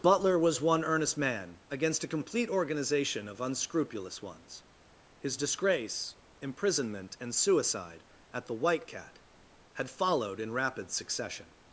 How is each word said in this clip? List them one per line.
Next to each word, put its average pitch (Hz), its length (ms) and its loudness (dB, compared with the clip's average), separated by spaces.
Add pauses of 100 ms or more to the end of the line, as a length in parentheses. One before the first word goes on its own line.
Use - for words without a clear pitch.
Butler 185 380 6
was 160 200 4
one 160 240 4
earnest 156 320 2
man 104 540 -2
against 151 340 0
a 160 40 -6
complete 208 420 -2
organization 143 760 0
of 101 120 -10
unscrupulous 127 800 -2
ones. - 440 -14 (560)
His 127 180 -4
disgrace, 143 800 -2 (260)
imprisonment 127 800 -2
and 120 160 -6
suicide 104 680 2 (280)
at 123 140 -8
the 123 60 -6
White 151 340 2
Cat - 320 -14 (540)
had 131 180 -4
followed 123 480 2
in 110 140 -4
rapid 123 360 -2
succession. - 580 -6 (260)